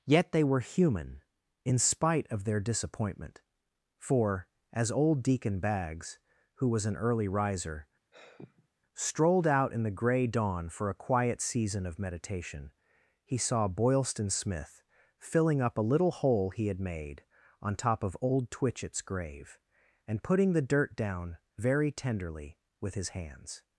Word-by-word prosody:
Yet 155 +5 +5
they 160 -2 +4
were 135 -2 +3
human 100 - 0 0.4
in 130 0 +2
spite 155 +4 +4
of 110 -4 -4
their 105 0 0
disappointment, 105 -1 -4 0.6
for, 100 -8 +1 0.2
as 115 0 0
old 150 +2 +3
Deacon 120 -6 0
Baggs, 90 -5 -4 0.4
who 130 - 0
was 110 -2 +1
an 105 - -2
early 115 -1 0
riser, 95 -6 -2 1.1
strolled 170 +2 +3
out 135 -3 +4
in 115 - -2
the 110 - -1
gray 120 +5 +2
dawn 95 -7 -1
for 100 +4 -4
a 95 - -4
quiet 125 -3 +1
season 105 -5 -1
of 85 0 -8
meditation, 85 -5 -8 0.5
he 130 - -3
saw 115 -1 +2
Boylston 115 0 +1
Smith 95 -4 -3 0.3
filling 160 -4 +2
up 120 -2 0
a 110 0 +1
little 165 +5 +4
hole 115 -9 +2
he 105 +1 -3
had 95 -2 -4
made 80 -7 -8 0.4
on 105 0 -3
top 115 0 0
of 90 -4 -4
Old 130 -2 +1
Twitchett's - - -3
grave, 80 -7 -9 0.5
and 110 -2 -4
putting 190 - +4
the 160 - +4
dirt 140 +1 +1
down 90 -7 -5 0.2
very 135 +7 +2
tenderly 85 - -6 0.2
with 100 -3 -6
his 90 -3 -4
hands. 75 -8 -12
110 Hz, 150 wpm, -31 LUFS, 95-130 Hz, 1.1 s, Yet